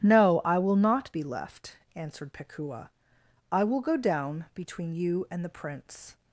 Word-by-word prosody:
"No, 205 -5 +8
I 170 +1 +3
will 195 +2 +3
not 220 +6 +3
be 160 -2 -4
left," 130 -3 -10 0.2
answered 150 -3 -11
Pekuah, 145 -1 -11 0.6
"I 185 +2 +3
will 255 +6 +1
go 320 +5 +1
down 160 - -1
between 170 -1 -8
you 175 +1 -2
and 175 0 -6
the 175 - -6
Prince." 145 -4 -12
175 Hz, 160 wpm, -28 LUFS, 155-200 Hz, 0.6 s, No